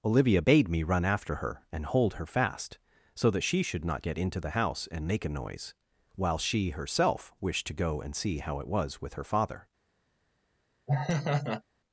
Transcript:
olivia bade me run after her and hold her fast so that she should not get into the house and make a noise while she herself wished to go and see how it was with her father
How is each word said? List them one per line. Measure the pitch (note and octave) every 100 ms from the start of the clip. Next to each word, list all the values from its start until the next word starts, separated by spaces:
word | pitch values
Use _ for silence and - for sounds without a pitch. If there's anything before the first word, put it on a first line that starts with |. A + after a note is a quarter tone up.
olivia | A2 A#2+ C3 F#2
bade | D#2+ D3+ G2
me | E2
run | D#2+ F#2
after | F2+ G2+ - D2+
her | A#1+ - _
and | D#2+
hold | D2+ C3 A2
her | - D#2+
fast | B2 G#2+ - - - _ _ _
so | - A#2
that | F#2+
she | - F#3
should | F3 E2+
not | E2 C#2
get | E2 D#2
into | F#2 F2+
the | D#2
house | A#2 G2 - -
and | D#2+ D#2+
make | G#2+ D2+
a |
noise | D2 G1+ G1+ - - _ _ _ -
while | F2+ D#2+
she | - A2+ F#2
herself | D2 C#2 - F3 - - _
wished | F#2 - -
to |
go | D2+ E2 D2+
and | - C#2+
see | G#2+ D2+
how | D#2+ C#2+
it | A#1+
was | G2+ D2 -
with | - -
her |
father | - G#2+ G#2+ - - _ _ _ _ _ _ _ _ _ _ _ - C#3 D#3 E3 C#3+ C#3+ - A2+ _ _ _